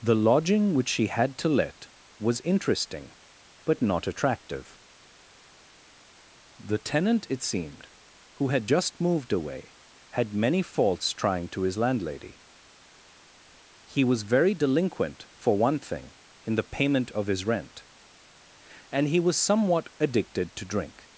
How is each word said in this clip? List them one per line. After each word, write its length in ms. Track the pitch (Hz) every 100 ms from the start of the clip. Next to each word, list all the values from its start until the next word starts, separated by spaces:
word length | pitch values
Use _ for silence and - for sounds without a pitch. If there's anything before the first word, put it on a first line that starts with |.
The 120 | 117
lodging 580 | 110 107 135 160 214 208
which 160 | 143 123
she 180 | - 107
had 300 | - 131 131
to 120 | 165
let 400 | 131 73 - - - - -
was 220 | 107 120
interesting 680 | 165 190 - 104 - 78 64 - - - - -
but 180 | - 156
not 240 | 113 85 95
attractive. 720 | - 139 113 - 67 - - - - - - - - - - - - - - - - - - - -
The 200 | 101 104
tenant, 480 | - 147 196 233 -
it 140 | 131
seemed, 440 | - 98 78 - - - - - -
who 140 | - 139
had 200 | 135
just 360 | 107 156 - -
moved 320 | 175 170 123
away 400 | 95 73 65 - - - - -
had 220 | - 113
many 300 | 104 117 180
faults 500 | 180 - 110 90 -
trying 360 | - 110 90 87
to 140 | -
his 140 | 92 95
landlady. 600 | 120 127 82 71 - - - - - - - - - - - - - - - -
He 220 | - 139
was 180 | 127 123
very 320 | 104 123 180
delinquent, 720 | 185 143 139 185 - 82 69 -
for 220 | - 123 101
one 240 | 117 147
thing, 320 | - 71 65 - - -
in 100 | -
the 160 | 110 -
payment 400 | - 143 135 117
of 160 | 107 101
his 180 | 95
rent. 380 | 98 110 65 - - - - - - - - - - - -
And 160 | 135 143
he 100 | 175
was 160 | 175
somewhat 540 | 165 - 214 202 165 - -
addicted 560 | 151 117 90 - 87
to 100 | -
drink. 420 | 95 101 73 - -